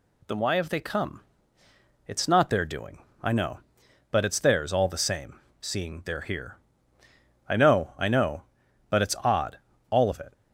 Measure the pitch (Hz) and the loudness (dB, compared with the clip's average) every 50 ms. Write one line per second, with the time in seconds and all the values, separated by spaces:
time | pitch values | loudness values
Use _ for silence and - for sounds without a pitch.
0 | _ _ _ _ _ - 107 107 110 123 160 185 175 156 - 156 - - - 208 | _ _ _ _ _ -8 -4 -2 0 0 0 -2 -2 -2 -6 -6 -6 -4 -4 -4
1 | 151 - - - _ _ _ _ _ _ _ _ _ _ _ _ _ _ _ _ | -4 -4 -8 -16 _ _ _ _ _ _ _ _ _ _ _ _ _ _ _ _
2 | _ - 107 - - 156 170 185 165 - 120 98 87 78 76 65 53 - - - | _ -10 -8 -6 0 2 4 4 4 2 0 -2 0 -2 -6 -10 -10 -14 -16 -20
3 | - _ _ _ - 107 117 113 90 65 60 - _ _ _ _ _ _ _ _ | -20 _ _ _ -4 0 0 0 0 -2 -6 -12 _ _ _ _ _ _ _ _
4 | _ _ - 107 98 104 - - - 147 110 82 73 - 92 92 95 90 87 82 | _ _ 0 0 2 2 -2 2 2 4 4 4 0 -2 0 2 2 0 0 -2
5 | - - 95 78 67 - - - _ _ _ _ - - - 104 87 82 78 85 | -2 -2 -4 -4 -8 -14 -20 -20 _ _ _ _ -12 -8 -6 -6 -6 -6 -10 -10
6 | 85 90 85 73 - - 98 73 64 62 - _ _ _ _ _ _ _ _ _ | -8 -8 -8 -6 -6 -6 -8 -8 -8 -12 -18 _ _ _ _ _ _ _ _ _
7 | _ _ _ _ _ _ _ _ _ - 101 107 135 156 123 92 80 - - - | _ _ _ _ _ _ _ _ _ -2 2 6 6 6 6 4 2 -4 -6 -4
8 | 95 101 117 131 110 78 76 90 - _ _ _ _ _ _ _ _ _ - 104 | -2 2 2 2 2 0 -2 -8 -14 _ _ _ _ _ _ _ _ _ 2 2
9 | 104 - - - - 123 110 87 71 - - - _ _ _ _ _ _ 107 120 | 2 0 -2 -2 0 2 2 2 0 -4 -8 -16 _ _ _ _ _ _ 2 2
10 | 127 104 87 - - - _ _ _ _ | 2 2 0 -6 -12 -18 _ _ _ _